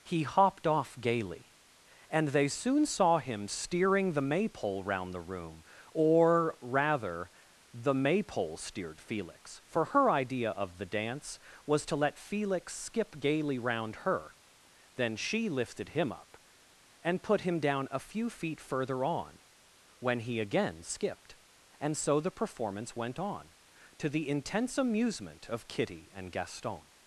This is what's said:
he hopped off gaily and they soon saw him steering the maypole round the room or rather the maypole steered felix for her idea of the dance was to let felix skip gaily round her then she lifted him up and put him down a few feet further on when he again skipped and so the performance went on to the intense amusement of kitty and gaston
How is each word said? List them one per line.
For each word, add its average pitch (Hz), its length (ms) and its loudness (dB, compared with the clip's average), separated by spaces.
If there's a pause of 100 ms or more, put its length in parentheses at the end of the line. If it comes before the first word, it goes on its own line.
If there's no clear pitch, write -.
he 165 200 -2
hopped 190 420 4
off 156 340 2
gaily 113 560 -2 (540)
and 156 200 2
they 143 180 4
soon 277 380 2
saw 170 340 4
him 110 280 -4
steering 190 640 2
the 147 80 2
maypole 135 640 0
round 92 300 -2
the 90 80 -6
room 82 420 -8 (280)
or 165 680 6
rather 120 720 0 (440)
the 123 200 2
maypole 131 640 0
steered 82 420 -8
felix - 640 -8
for 160 220 0
her 277 240 4
idea 127 420 0
of 95 260 -4
the 98 80 -4
dance 110 540 -4 (260)
was 147 200 2
to 165 100 -2
let 147 220 0
felix 202 560 -4
skip - 480 -6
gaily 143 400 0
round 113 480 -2
her 156 300 -2 (580)
then 113 220 0
she 226 320 -2
lifted 120 400 -4
him 143 240 0
up - 240 -16 (680)
and 175 180 0
put 202 200 2
him 170 180 0
down 139 320 0
a 131 80 -4
few 226 300 -4
feet 160 320 -6
further 131 420 -2
on 127 360 -4 (580)
when 120 220 0
he 113 200 -2
again 107 440 0
skipped - 520 -6 (440)
and 151 180 -2
so 151 220 2
the 180 120 -2
performance 113 640 -4
went 120 220 -4
on 151 380 -8 (420)
to 160 100 -4
the 143 220 -2
intense 185 480 -2
amusement 214 720 -2
of 113 160 -6
kitty 87 480 -4
and 92 180 -10
gaston 90 600 -8 (140)